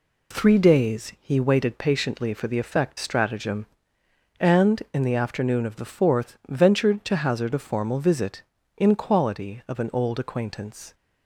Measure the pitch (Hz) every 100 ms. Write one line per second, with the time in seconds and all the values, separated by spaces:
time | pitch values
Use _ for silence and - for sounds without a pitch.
0 | _ _ _ - 214 214 175 147 113 110
1 | - - - 139 131 135 131 - 151 135
2 | - 113 117 107 117 120 117 165 135 -
3 | - 127 110 110 110 104 107 _ _ _
4 | _ _ _ _ 180 175 196 220 - 139
5 | 131 120 120 - 127 123 117 107 123 -
6 | 180 120 117 _ - 135 180 202 214 208
7 | - 180 147 117 117 139 - 107 107 131
8 | 160 151 98 - _ _ _ _ 202 208
9 | - 202 127 104 98 110 - 123 113 123
10 | 120 117 - 123 113 - 104 - - _
11 | _ _